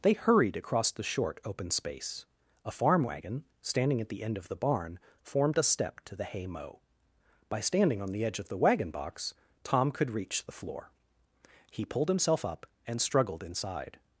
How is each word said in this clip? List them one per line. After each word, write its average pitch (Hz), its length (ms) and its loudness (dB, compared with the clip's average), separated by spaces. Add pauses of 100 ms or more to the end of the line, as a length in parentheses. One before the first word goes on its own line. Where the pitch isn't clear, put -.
They 214 120 6
hurried 185 440 4
across 113 340 0
the - 120 -8
short - 420 -2
open 95 240 -6
space. - 560 -6 (400)
A 95 60 -4
farm 156 320 4
wagon 92 400 -6 (180)
standing 131 400 0
at 107 80 -6
the 104 140 -6
end 107 140 -2
of 90 100 -8
the 98 80 -6
barn 92 440 -2 (220)
formed 143 360 2
a 160 60 2
step - 420 -2
to - 100 -12
the 92 80 -6
hay 95 240 -6
mow. 78 320 -10 (720)
By 110 100 -2
standing 151 420 2
on 98 80 -4
the 104 160 -2
edge 110 140 -2
of 101 80 -8
the 98 100 -6
wagon 147 340 4
box, 76 420 -8 (300)
Tom 135 280 2
could 135 200 -2
reach 107 340 -4
the - 60 -12
floor. - 400 -10 (760)
He - 160 -4
pulled 151 240 0
himself 175 340 2
up 85 220 -6 (220)
and 120 140 -4
struggled 101 420 2
inside. 87 560 -8 (200)